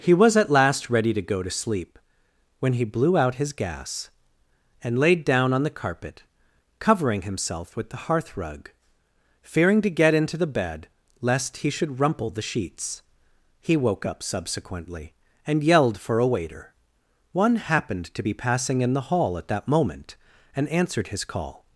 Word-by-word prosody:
He 175 -1 +6
was 225 +4 +7
at 215 -1 +5
last 135 -1 +4
ready 115 -1 +2
to 105 - -2
go 95 +1 -3
to 90 - -7
sleep, 100 -4 -4 0.6
when 130 -1 +1
he 120 0 0
blew 135 +12 +2
out 125 -3 +2
his 145 +2 -3
gas, 85 - -7 0.7
and 120 0 -2
laid 165 +4 +5
down 130 -3 +3
on 130 - +2
the 155 +1 -3
carpet, - - -9 0.6
covering 140 - +3
himself 95 -3 -6
with 110 -2 -7
the 130 +1 -12
hearth 165 -1 -2
rug, 75 -3 -10 0.7
fearing 190 +7 +4
to 210 - +1
get 160 -3 +5
into 155 +2 +1
the 180 +1 0
bed 90 - -5 0.3
lest 125 +2 0
he 150 - -2
should 140 -2 -4
rumple 140 -6 0
the 110 - -7
sheets. - - -5 0.6
He 165 - +1
woke 120 - 0
up - - -6
subsequently, 85 -3 -7 0.3
and 150 0 0
yelled 145 -11 +6
for 115 +2 -1
a 125 - +4
waiter. 80 -10 -4 0.6
One 225 +6 +3
happened 105 - -2
to - - -5
be 105 -2 -3
passing 130 +1 0
in 125 +1 +1
the 135 -1 -3
hall 165 - 0
at - - -15
that 105 +1 -4
moment, 125 - 0 0.4
and 140 +2 -2
answered 165 - -1
his - - -5
call. - - -9
130 Hz, 175 wpm, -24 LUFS, 105-155 Hz, 0.7 s, was